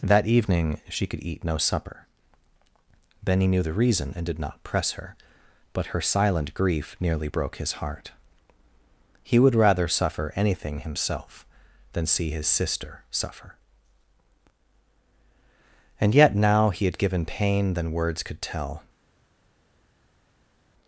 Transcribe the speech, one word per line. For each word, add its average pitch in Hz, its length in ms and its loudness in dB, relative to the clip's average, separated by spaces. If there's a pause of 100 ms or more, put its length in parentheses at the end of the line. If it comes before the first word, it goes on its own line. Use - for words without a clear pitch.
That 104 220 4
evening 92 540 2 (100)
she - 160 -4
could - 180 -8
eat 80 200 -8
no 80 140 -2
supper. - 500 -4 (1160)
Benny 95 220 2
knew 92 160 4
the 80 120 -2
reason 92 420 0
and 85 100 -4
did 80 140 -4
not - 240 -8
press - 300 -2
her, - 220 -14 (580)
but 90 140 -2
her 85 140 -4
silent 98 540 0
grief 85 440 -2
nearly 80 280 0
broke 73 320 -4
his - 160 -6
heart. - 380 -8 (1080)
He - 160 2
would 123 180 6
rather 95 320 4
suffer 78 480 -2
anything 92 440 -2
himself - 680 -8 (460)
than 82 140 -2
see 80 240 -2
his 78 180 -4
sister - 640 -4
suffer. - 460 -10 (2500)
And 107 160 4
yet 147 180 8
now 104 360 4
he 95 160 -2
had 90 120 0
given 92 280 0
pain 101 480 0
than 82 180 -2
words 82 320 -2
could - 160 -12
tell. 73 440 -8 (2000)